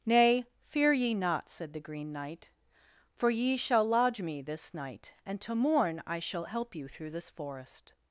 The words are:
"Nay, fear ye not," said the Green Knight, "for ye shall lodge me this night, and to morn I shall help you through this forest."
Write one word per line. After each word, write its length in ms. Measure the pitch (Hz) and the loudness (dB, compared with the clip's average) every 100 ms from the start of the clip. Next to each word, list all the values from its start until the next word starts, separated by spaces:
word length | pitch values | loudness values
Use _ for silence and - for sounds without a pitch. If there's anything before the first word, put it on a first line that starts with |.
"Nay, 420 | - 240 240 247 240 _ | 6 6 8 6 0 _
fear 320 | _ 294 294 | _ 2 4
ye 200 | 277 240 | 4 2
not," 340 | 214 180 160 - | 2 2 0 -4
said 240 | - 156 | -10 -8
the 60 | 151 | -8
Green 320 | 156 151 151 | -8 -8 -6
Knight, 380 | 147 143 165 - _ _ _ _ _ _ | -6 -8 -10 -16 _ _ _ _ _ _
"for 160 | _ 240 | _ 0
ye 260 | 233 247 | 2 0
shall 300 | 262 - 233 | 0 2 4
lodge 340 | 220 226 247 226 | 4 4 2 0
me 200 | 170 147 | -6 -6
this 320 | 139 156 - | -6 -8 -8
night, 400 | 160 135 110 - _ - | -8 -8 -10 -16 _ -10
and 120 | 196 | -8
to 120 | - | -4
morn 480 | 226 269 311 185 165 - | 0 2 4 2 -2 -6
I 100 | 170 | -6
shall 280 | - 175 | -4 -6
help 280 | 165 220 - | -4 -6 -6
you 140 | 160 139 | -8 -10
through 240 | - 156 | -10 -8
this 180 | 160 170 | -8 -10
forest." 640 | - 143 135 127 - - _ _ | -8 -8 -8 -12 -18 -20 _ _